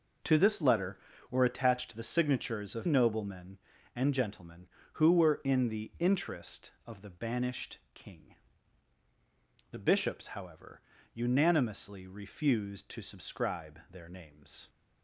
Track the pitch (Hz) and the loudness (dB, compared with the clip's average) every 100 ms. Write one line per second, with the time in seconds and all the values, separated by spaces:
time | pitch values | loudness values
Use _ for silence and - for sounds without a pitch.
0 | _ _ - 156 202 - 147 107 92 104 | _ _ 2 4 4 4 4 4 0 -8
1 | - - - 127 127 - 131 127 - 107 | -20 -20 -4 2 2 4 2 2 -4 -8
2 | 113 - 151 131 - 110 104 117 107 139 | -2 2 2 2 0 -6 -4 -4 2 4
3 | 120 107 104 92 90 95 _ _ _ 120 | 4 2 -4 -8 -10 -16 _ _ _ 0
4 | 139 131 107 - 85 85 90 _ - - | 2 2 0 -4 -16 -16 -18 _ -20 2
5 | 156 175 160 147 135 131 120 110 110 - | 4 6 4 4 2 2 2 -2 -8 0
6 | 175 190 - 90 - - - _ - 101 | 2 2 -2 -8 -8 -12 -14 _ -12 -12
7 | 98 87 113 123 123 120 - - _ - | -12 -8 -4 -2 -2 -4 -12 -14 _ -18
8 | - 82 67 - _ _ _ _ _ _ | -16 -16 -20 -20 _ _ _ _ _ _
9 | _ _ _ _ _ - _ 110 101 196 | _ _ _ _ _ -20 _ -2 2 2
10 | - 90 - 104 92 80 - - _ _ | 0 -4 -10 -8 -10 -12 -18 -20 _ _
11 | _ 113 120 127 160 170 120 104 - 98 | _ -2 2 4 4 4 0 -2 -8 -8
12 | 92 98 98 - 151 113 101 98 - - | -12 -12 -12 -2 2 2 0 -8 -10 -10
13 | - 95 - - 113 87 80 76 - 90 | -10 -10 -10 -2 -2 -2 -8 -18 -18 -16
14 | 82 90 78 73 71 - - _ _ _ | -12 -14 -14 -18 -12 -12 -12 _ _ _